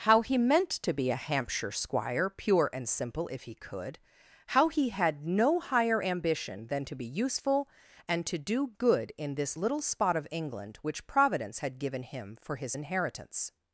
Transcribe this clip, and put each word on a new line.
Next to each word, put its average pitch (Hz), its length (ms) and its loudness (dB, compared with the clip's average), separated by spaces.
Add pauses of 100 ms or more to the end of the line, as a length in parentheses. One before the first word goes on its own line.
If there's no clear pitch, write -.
How 220 160 8
he 254 140 0
meant 269 360 4
to - 220 -2
be 131 180 2
a 117 40 2
Hampshire 123 540 -2
squire, 123 580 -2
pure 185 460 2
and 123 160 -6
simple, 143 380 -4
if - 160 -8
he 117 100 -12
could. 104 460 -10 (480)
How 294 200 6
he 294 220 0
had 160 380 0
no 226 320 4
higher 233 420 2
ambition 160 680 -2
than 143 180 -2
to 143 100 -8
be 127 100 -8
useful 269 640 0 (380)
and 170 180 -2
to 170 140 -4
do 233 400 -2
good 156 360 4
in 143 200 -4
this 143 240 -4
little 254 240 -2
spot 185 340 0
of 151 160 -2
England 120 500 -6
which 151 240 -4
Providence 170 540 0
had 131 220 -6
given 131 240 -4
him 113 320 -10
for 139 220 -8
his 127 180 -6
inheritance. 151 800 -6 (200)